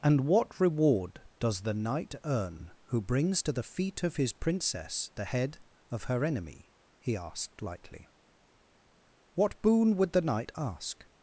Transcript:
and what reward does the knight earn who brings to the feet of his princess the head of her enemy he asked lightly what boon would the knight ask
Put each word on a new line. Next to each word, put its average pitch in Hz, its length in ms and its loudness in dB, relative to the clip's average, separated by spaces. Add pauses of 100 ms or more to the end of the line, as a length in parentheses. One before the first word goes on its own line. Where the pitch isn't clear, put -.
and 147 180 6
what 160 380 2
reward 151 600 4 (180)
does 107 220 0
the 107 120 -2
knight 113 500 -4
earn 90 480 -4 (140)
who 117 160 0
brings 143 420 0
to 143 120 -2
the 120 100 -2
feet - 400 -4
of 170 140 -2
his 135 160 0
princess - 840 -4
the 101 100 -6
head 127 380 -2 (300)
of 117 140 -6
her 127 200 0
enemy 101 480 -6 (260)
he 117 180 -2
asked - 460 -10
lightly - 460 -12 (1300)
what 202 280 0
boon 226 340 4
would 185 160 2
the 180 100 4
knight 117 340 -2
ask - 500 -8 (160)